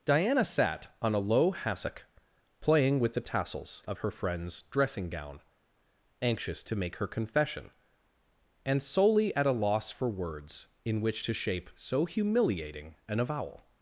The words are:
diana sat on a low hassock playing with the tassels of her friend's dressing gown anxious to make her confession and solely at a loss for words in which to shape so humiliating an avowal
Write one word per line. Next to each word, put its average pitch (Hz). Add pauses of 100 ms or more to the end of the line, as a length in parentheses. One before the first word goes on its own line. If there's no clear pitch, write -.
diana 202
sat 95
on 113
a 107
low 117
hassock - (540)
playing 139
with 117
the 113
tassels -
of 101
her 104
friend's 87
dressing 104
gown 73 (800)
anxious 117
to 110
make 90
her 101
confession - (920)
and 139
solely 214
at 143
a 135
loss 107
for 123
words 82 (180)
in 110
which 110
to 117
shape 92
so 143
humiliating 92 (120)
an 107
avowal 123 (200)